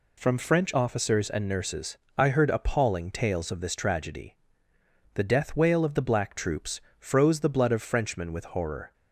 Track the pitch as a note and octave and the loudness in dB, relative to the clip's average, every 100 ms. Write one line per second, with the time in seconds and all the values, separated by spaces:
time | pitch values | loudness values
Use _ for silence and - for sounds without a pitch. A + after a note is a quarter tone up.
0 | _ _ B2+ B2 - E3 F#3+ C3+ B2 A#2+ | _ _ 0 0 2 0 2 0 -2 -2
1 | - G#2+ G2+ G#2+ G2 F#2+ - D#2+ - - | 0 2 2 -4 -2 -4 -4 -8 -10 -14
2 | _ - C#3 C3+ D3+ - - D3+ B2+ F2+ | _ 0 2 4 2 2 0 2 2 0
3 | F2 - A2+ F2+ E2+ F2+ F2+ - G#2 E2 | -4 -2 0 0 -2 -6 -6 -4 -2 -2
4 | D#2 C#2+ G#1 _ _ _ _ _ _ _ | -4 -12 -14 _ _ _ _ _ _ _
5 | _ - G2+ B2 D3 C#3+ E3 E3+ D#3+ D3 | _ -4 2 2 0 2 2 4 2 0
6 | B2+ G#2+ G2+ - F#2+ D2+ - - _ _ | 0 0 0 -4 -4 -4 -6 -12 _ _
7 | - C3+ D3+ D#3 D#3 C3 A#2+ A2+ - A#2+ | 0 4 4 4 0 2 2 2 0 -2
8 | G#2+ - E2+ E2 - F#2 D#2+ C#2+ - _ | -2 -6 -6 -6 -6 -4 -4 -6 -10 _
9 | _ | _